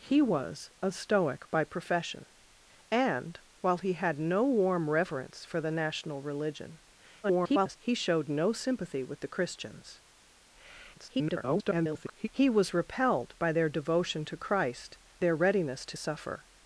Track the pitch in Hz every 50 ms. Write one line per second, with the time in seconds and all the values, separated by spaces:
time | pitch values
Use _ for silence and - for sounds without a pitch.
0 | - - 269 294 294 226 180 139 131 82 - - - - - - - 196 185 -
1 | - - 214 202 175 139 131 - - - - 160 151 - - 175 - - 175 170
2 | 165 - - - 139 - - - - - - - - - - - - _ - 240
3 | 269 240 147 123 139 165 170 - - - - - - 185 180 170 185 196 185 156
4 | 190 170 151 139 160 165 180 202 247 285 262 214 185 185 185 175 160 147 151 156
5 | 185 - 160 135 127 - - - - - - 165 151 160 160 160 160 156 156 -
6 | - - 147 139 139 147 143 143 151 156 147 - - - 160 - - - - -
7 | - - - - - 202 180 180 175 - 277 302 294 285 - - - 240 247 -
8 | - - 170 160 151 147 147 147 165 208 226 - - 262 262 - 180 - - 135
9 | 127 131 143 - - - - - 180 170 - - - 107 - - - - - -
10 | - - - - - - - - - - - - - - - - - - - -
11 | - - - 262 - - 185 - - 123 147 208 - - 180 170 165 156 151 -
12 | - - _ - - 220 - - 269 269 220 214 185 - - 170 165 - - -
13 | 262 254 202 131 120 - - - 170 165 156 165 165 156 147 165 139 170 165 170
14 | 180 - - 160 151 - - - - - 208 196 170 123 123 - - - - -
15 | - - - - 185 175 165 147 170 190 202 202 165 135 127 - - - - -
16 | - 160 147 - - - - - - - - - -